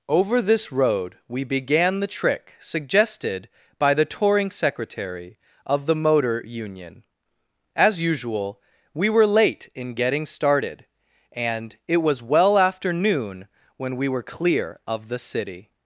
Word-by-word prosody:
Over 205 +8 +2
this 220 -3 +2
road 130 -9 0
we 125 +3 -5
began 150 +8 +1
the 200 - -2
trick 205 - -2
suggested 165 - 0 0.3
by 145 -1 +4
the 155 +2 +2
Touring 205 +3 +1
Secretary 100 - -3 0.3
of 140 +1 -1
the 160 +1 +2
Motor 150 -7 +1
Union. 100 -7 -12 0.7
As 205 -6 +4
usual, 120 -10 -2 0.3
we 185 +8 +1
were 220 0 +5
late 215 +1 +2
in 125 -1 -9
getting 125 +6 -1
started 145 -1 +1 0.5
and 115 -2 -5
it 170 - +2
was 150 -6 +1
well 175 - +4
after 185 -1 +2
noon 135 - -2 0.3
when 130 -1 -6
we 135 +2 -2
were 130 -2 -3
clear 175 +7 -2
of 110 -1 -6
the 125 +1 -5
city. 95 -4 -1
140 Hz, 140 wpm, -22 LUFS, 115-185 Hz, 0.7 s, were